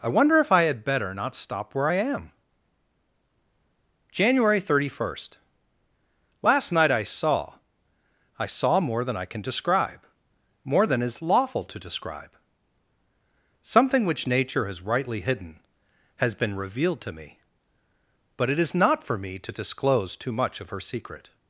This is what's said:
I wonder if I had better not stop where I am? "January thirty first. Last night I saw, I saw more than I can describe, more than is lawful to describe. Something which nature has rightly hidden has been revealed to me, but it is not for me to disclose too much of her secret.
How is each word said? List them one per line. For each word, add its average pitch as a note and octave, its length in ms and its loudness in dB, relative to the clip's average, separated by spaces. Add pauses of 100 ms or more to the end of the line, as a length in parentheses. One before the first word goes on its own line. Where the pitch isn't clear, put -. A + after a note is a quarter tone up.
I A#2+ 40 -4
wonder C#4+ 320 4
if D4+ 120 2
I F3 120 6
had C3+ 200 0
better A#2 300 0
not G#2 220 -6
stop - 400 -6
where C3+ 120 2
I E3 100 2
am? G3 360 -4 (1800)
"January G#3+ 520 4
thirty C#3+ 400 0
first. - 400 -6 (1000)
Last C4 320 2
night D#3+ 200 4
I A2+ 100 2
saw, A#2+ 560 -2 (800)
I G#2+ 80 -2
saw C#3+ 340 0
more B2 240 -2
than A#2+ 120 -4
I F#2 100 -6
can - 160 -8
describe, - 640 -2 (580)
more D#3 220 2
than C3 160 0
is A#2+ 180 -4
lawful F#3 440 0
to - 160 -12
describe. D2+ 580 -10 (1200)
Something B3+ 460 4
which D3 220 -2
nature B2+ 400 0
has F2+ 160 -10
rightly A#2 380 -2
hidden F2+ 420 -4 (540)
has A#2+ 180 0
been G#2+ 180 -2
revealed A2+ 460 -4
to G2+ 120 -10
me, D#2+ 280 -18 (960)
but B2 160 0
it D3+ 80 0
is E3+ 160 0
not F#3+ 260 4
for - 160 -4
me F#2+ 220 -8
to - 140 -10
disclose A#2+ 680 0
too A#2+ 160 -6
much A#2 260 -2
of F#2+ 80 -14
her G2 120 -8
secret. - 500 -10 (200)